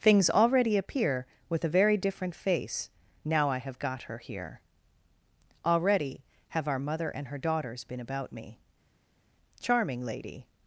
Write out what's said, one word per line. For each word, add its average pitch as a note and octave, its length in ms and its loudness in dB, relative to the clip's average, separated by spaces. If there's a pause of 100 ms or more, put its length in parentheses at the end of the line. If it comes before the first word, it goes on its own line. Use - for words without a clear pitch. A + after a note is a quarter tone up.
Things G#3 300 6
already A3+ 460 4
appear D#3+ 500 -2 (200)
with E3 160 -2
a E3 60 0
very G3+ 260 6
different F#3 380 -4
face - 560 -2 (340)
now D3+ 280 2
I B2+ 80 -2
have B2+ 180 -8
got C3 260 -6
her A#2 140 -10
here. F#2 440 -10 (1000)
Already E3 600 0 (260)
have D3+ 180 -2
our C3+ 120 0
mother D#3 300 -4
and C#3 180 -8
her C3+ 100 -10
daughters C#3+ 460 -4
been B2+ 160 -10
about C3 340 -6
me: A2 240 -14 (1040)
'Charming E3 440 0
lady! A#2 440 -8 (180)